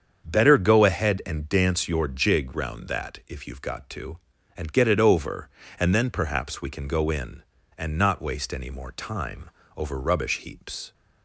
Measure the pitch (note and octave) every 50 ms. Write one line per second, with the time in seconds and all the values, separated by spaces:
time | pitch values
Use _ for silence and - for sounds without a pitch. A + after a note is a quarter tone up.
0 | _ _ _ _ _ D#2+ - G#2 A#2 C#3 D3 A#2 F2+ G#2 A2 A2 G#2 G2 F2 -
1 | A2 G#2+ G2 F#2 - - D#2+ D#2 D2 - - F#2+ F#2 F2+ F2 - - - E2+ D#2+
2 | D#2 C#2 C2 - - G#2+ F2+ D#2 C2+ B1+ D#2+ D#2+ C#2 A#1 A1 A#1 - - A#1+ -
3 | - - - - _ _ C#2 C#2 - - A#1+ B1+ - - B1+ - - _ - -
4 | D2 C#2 D#2+ - _ _ _ _ _ _ _ - E2+ D#2 - B2+ B2 A2+ G#2 G2
5 | A2 A2 F#2+ D#2+ C#2 A#1 G1+ G1+ - - _ _ - - - - F2+ F2 F#2+ A2
6 | B2 B2 - - D#2+ D2 D2 C2+ - - - - C#2+ C#2 - - C#2 C#2 E2 D#2+
7 | D#2 D#2 D#2 C#2+ B1 G#1 - - _ _ _ _ _ _ _ - F2+ D#2+ D2+ E2
8 | G2+ G2+ F2 - D2+ D2 C2 C#2+ - - D2 C2+ B1 B1 C2 C2+ C2 B1 - -
9 | - - A2 G2 C#2 A1 G1+ - - - _ _ _ _ _ - D#2 C#2 C#2 C2
10 | C2 D#2+ F2+ D#2 C2 - - - - - - - _ - - - - - _ _
11 | _ _ _ _